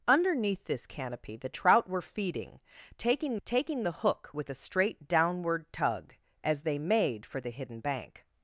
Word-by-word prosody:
Underneath 255 - +4
this 125 - -1
canopy 120 -5 -8
the 130 +3 -7
trout 185 - +6
were 185 0 -2
feeding, 190 -1 -5 0.4
taking 245 +1 +1
taking 250 0 0
the 175 - +1
hook 160 - 0
with 150 -1 -5
a 135 - -5
straight 185 - 0
downward 165 -1 +2
tug, - - -1 0.3
as 155 -1 +1
they 150 -3 0
made 150 - +2
for 135 - -6
the 120 -1 -5
hidden 120 -2 -9
bank. 140 -3 -5
165 Hz, 165 wpm, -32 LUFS, 135-215 Hz, 0.4 s, trout